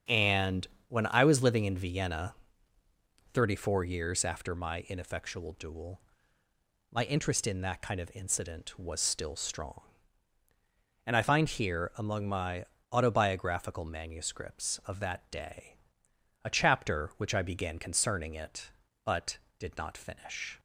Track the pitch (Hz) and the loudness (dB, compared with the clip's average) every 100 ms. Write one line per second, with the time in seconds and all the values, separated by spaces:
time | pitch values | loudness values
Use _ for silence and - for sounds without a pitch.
0 | - 113 101 98 95 95 - - _ 117 | 2 4 4 4 2 0 -4 -16 _ 0
1 | 107 117 143 139 123 113 104 90 90 90 | 4 6 8 8 6 4 0 -2 -2 -2
2 | 92 80 92 - - _ _ _ _ _ | -2 -2 -4 -8 -20 _ _ _ _ _
3 | _ _ _ 131 110 95 107 98 87 87 | _ _ _ 2 2 2 0 0 0 -2
4 | 85 90 90 82 - 87 82 85 - 92 | 0 0 0 -2 -6 -4 -4 -6 -6 -10
5 | 85 82 - 95 82 85 80 80 85 92 | -6 -8 -6 -8 -10 -10 -10 -10 -10 -12
6 | _ _ _ _ _ _ _ _ _ 117 | _ _ _ _ _ _ _ _ _ -2
7 | 120 151 - - - 95 92 90 - 98 | 0 0 2 0 0 -2 -2 -4 -4 -4
8 | 85 101 92 - 92 80 - - 85 78 | -4 -10 -4 -2 -4 -10 -14 -10 -6 -2
9 | - - 78 78 - - 73 - - _ | 0 0 -4 -4 -6 -6 -8 -10 -20 _
10 | _ _ _ _ _ _ _ _ _ _ | _ _ _ _ _ _ _ _ _ _
11 | - 117 113 147 151 - 101 85 87 - | 2 4 6 6 4 2 0 0 -2 -4
12 | 104 107 101 98 90 90 - _ _ 123 | -4 -2 0 -2 -2 -4 -8 _ _ 4
13 | 123 110 101 92 90 87 - - 80 80 | 6 6 4 4 0 -2 -4 -8 -8 -8
14 | 82 82 - - - - - - - 95 | -8 -8 -8 -8 -12 -8 -6 -6 -6 -6
15 | 95 90 _ 73 78 - - - _ _ | -4 -6 _ -10 -10 -12 -18 -20 _ _
16 | _ _ _ _ 113 - 165 131 - 78 | _ _ _ _ -2 4 6 4 2 -2
17 | 76 - 104 101 92 87 87 80 - - | -4 -6 0 0 0 -4 -4 -4 -2 0
18 | - 95 80 78 78 - - - _ _ | 2 0 -4 -8 -10 -12 -16 -20 _ _
19 | - 87 - - _ _ 87 - 80 - | -2 0 -2 -10 _ _ -10 -6 -8 -8
20 | - - - - - - | -14 -14 -12 -10 -10 -10